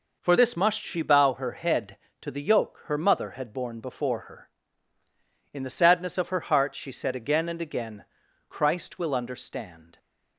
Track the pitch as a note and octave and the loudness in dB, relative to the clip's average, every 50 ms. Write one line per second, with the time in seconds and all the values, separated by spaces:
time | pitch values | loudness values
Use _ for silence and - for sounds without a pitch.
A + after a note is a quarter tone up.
0 | _ _ _ _ _ F3 F3 G3 B3 E3 - E3 F#3 G#3+ - - - - - E3+ | _ _ _ _ _ 2 4 6 6 4 4 2 0 0 0 -2 -6 -6 -6 -6
1 | D3 B2+ D3 C#3+ C#3+ C#3 A#2+ - C3+ B2 G#2 - - E3+ D#3 A#2+ G#2+ - - _ | 2 4 6 6 6 4 2 -2 -6 -6 -6 -4 -2 0 0 0 -2 -6 -20 _
2 | _ _ _ _ - D3 B2 C#3+ C#3+ E3+ A3 G3+ B2+ - _ - - - D3 D3 | _ _ _ _ -12 -8 -8 -6 0 4 4 4 4 0 _ -20 -4 -4 -2 0
3 | E3+ G3+ F3+ - A2+ G2 - B2+ C3 A2+ G#2 C3 B2+ A#2+ A#2 A2+ G#2+ B2+ - - | 2 2 2 2 0 -8 -6 -8 -10 -8 -6 -6 -6 -6 -6 -8 -10 -10 -6 -4
4 | D3+ C3+ A#2+ G#2+ - - D#2+ - - _ _ _ _ _ _ _ _ _ _ _ | -2 -2 -2 -4 -6 -14 -18 -20 -20 _ _ _ _ _ _ _ _ _ _ _
5 | _ _ _ _ _ _ _ _ _ _ - C#3+ C3 C3 - - E3+ E3+ F3+ E3 | _ _ _ _ _ _ _ _ _ _ -10 -8 -4 0 2 6 6 6 6 4
6 | F3 F3+ - F#3+ F3 - F#3+ F3 - - D#3+ C#3 C#3 C#3+ - - - C#3+ A#2 - | 2 -2 0 0 0 -2 -2 -4 0 2 2 2 2 0 -4 -8 -8 -4 -2 0
7 | - C3+ B2+ B2+ A2+ C3 D3 D#3 E3 E3+ E3+ E3 E3 D3+ - B2 A#2 A2+ G#2+ G2+ | 0 0 -2 -2 -2 0 0 0 0 -2 -6 -6 -8 -6 -4 -6 -6 -6 -10 -14
8 | - _ _ _ _ _ _ _ _ _ - - D3+ D3 F3 F3 - - - - | -16 _ _ _ _ _ _ _ _ _ -2 0 2 2 2 0 -2 -4 -4 -4
9 | F3 D#3 C#3 B2 A#2+ A#2 B2+ - - - - C3 A2 F#2 E2 E2 D#2+ E2+ - _ | -2 -2 0 -2 -2 -4 -6 -6 -6 -6 -6 -8 -10 -10 -16 -20 -20 -20 -20 _
10 | _ _ _ _ _ _ _ | _ _ _ _ _ _ _